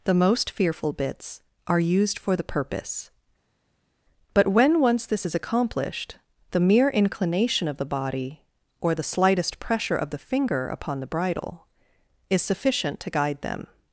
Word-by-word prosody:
The 190 - +2
most 185 +7 +4
fearful 160 -6 -1
bits 135 -1 -6 0.3
are 175 - +3
used 190 +5 +2
for 190 - 0
the 170 - -4
purpose; - - -5 1.2
but 200 -1 +5
when 255 +11 +5
once 240 -4 +3
this 210 -4 -1
is 175 - -2
accomplished, 230 +7 -2 0.3
the 180 - +1
mere 220 +10 +5
inclination 200 -3 +1
of 145 -2 -5
the 140 - -3
body, 135 +1 -5 0.4
or 170 -1 +1
the 160 -2 -2
slightest 185 -1 +2
pressure 230 -1 -1
of 150 - -4
the 145 - -6
finger 250 - -1
upon 140 0 -6
the 130 - -7
bridle, 170 +1 -4 0.6
is 185 -2 +4
sufficient 195 - +1
to - - -8
guide 145 -1 -1
them. - - -7
180 Hz, 155 wpm, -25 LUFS, 150-215 Hz, 1.2 s, but